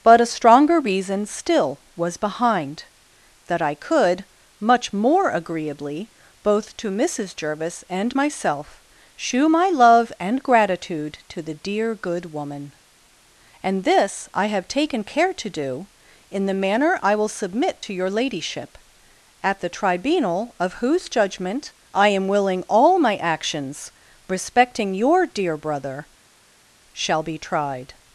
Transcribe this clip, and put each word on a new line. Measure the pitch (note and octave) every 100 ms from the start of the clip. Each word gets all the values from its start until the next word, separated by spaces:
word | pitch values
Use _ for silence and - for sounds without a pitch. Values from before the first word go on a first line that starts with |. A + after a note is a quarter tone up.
But | A3+ A#3
a |
stronger | A#3 - A#3 A#3+ D4 E4+
reason | C4 F#3+ F#3+ G3 G#3
still | - - D#4+ D3+ C#3 _
was | - E3+ F3
behind; | G#3 F#3 A#3+ G3 C#3 D#3 - _ _ _ _ _
that | - E3+
I | D#3
could, | D3 - D#4+ F#3+ F#3 - _ _ _
much | G#3+ A#3+ -
more | G3+ A#3+ F4 F4
agreeably, | E3+ E3 D#3+ D3+ C#3+ C#3+ D3+ A3 _ - _
both | G#3 G#3 G#3+ -
to | A3
Missus | G3 E4+ - G3
Jervis | - D3+ D3+ D#3+ - -
and | F#3 A#3
myself, | C4+ D4 - F3+ C#3+ - - _ _ _ -
shew | - B3 D#4
my | E4 F#4+
love | D#4 A#3+ A#3 A3+ -
and | F3+ C4
gratitude | - A#3 G#3 F3 - E3 D3+ - _
to | -
the | D#3
dear | D3+ G3 G#3 A3+
good | A3 F#3+ F3 F3
woman: | D3+ C#3+ C#3+ C#3+ - _ _ _ _ _ _ _ -
and | F#3+ F#3+
this | G#3+ F#4+ G3 - -
I | -
have | G#3 G#3 F3+
taken | C4+ D4+ A#3
care | G3+ C#4+ F#4
to | F#4 G#3
do, | D#3+ C3+ C3 G3 _ _ - _
in | G3
the | G3
manner | F#3+ F#3+ A3 D#4 F#4
I | G3 G#3+
will | G#3+
submit | - F#3+ G#3 F4+ -
to | -
your | F#3 F#3
ladyship; | G#3 C4+ F#3+ - D3 A#2+ - _ _ _ _ _ _
at | F#3 F#3+
the | F3
tribunal | - G3 F3+ A3 F4 G#3 E3+ A#3+ _
of | F3+
whose | - A#3+ F4 -
judgment | B3 G3+ - F#3 A#3+ - _ _
I | - G#3
am | G3 F#3+
willing | G3+ G3 F#3 -
all | G#3 D4+ F#4
my | B3+ G3+
actions, | E3+ D#3+ - D#3 C3+ D3 - _ _ _ -
respecting | F#3 - B3 B3 - G3+
your | F#3+ B3 F4+
dear | E4 G#3+ F3+ D#3
brother, | D#3 C#3+ C#3 C3+ D#3 _ _ _ _ _ _ _ _
shall | - - D#3+
be | D#3+ D#3
tried. | - E3 C#3+ C3 C3 - _